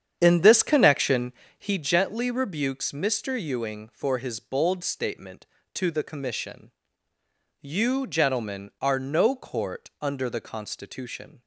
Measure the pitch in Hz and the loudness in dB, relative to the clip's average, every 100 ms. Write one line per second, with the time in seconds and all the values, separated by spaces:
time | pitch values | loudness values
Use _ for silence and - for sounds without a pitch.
0 | _ _ 175 175 185 233 - 294 180 135 | _ _ 4 8 8 8 4 6 6 6
1 | - 127 123 _ - _ - 190 143 170 | 2 0 0 _ -20 _ -4 -2 0 0
2 | 190 226 247 240 240 160 139 131 - 143 | 0 -2 -4 -2 -4 -2 -4 -2 -8 -4
3 | 190 - - 254 160 123 110 107 110 _ | -4 -4 -4 -4 -2 -2 -2 -6 -12 _
4 | 139 127 123 110 _ 135 165 185 - - | -2 -2 -4 -8 _ 0 0 0 -6 -4
5 | 110 - 95 92 _ _ _ - 180 156 | -6 -6 -14 -16 _ _ _ -4 -2 -2
6 | 143 147 135 - - - - _ _ _ | -4 -6 -6 -6 -10 -14 -20 _ _ _
7 | _ _ _ _ _ _ 139 170 233 269 | _ _ _ _ _ _ -8 -2 0 0
8 | 247 160 143 127 107 98 101 _ 139 131 | -2 0 2 2 -2 -6 -10 _ 0 0
9 | 135 151 220 269 - 117 98 90 - _ | 0 2 2 0 -6 -4 -4 -6 -14 _
10 | 143 139 127 113 - 113 104 - 101 - | -6 -4 -4 -4 -6 -10 -8 -12 -12 -10
11 | 123 - 101 120 | -10 -10 -14 -20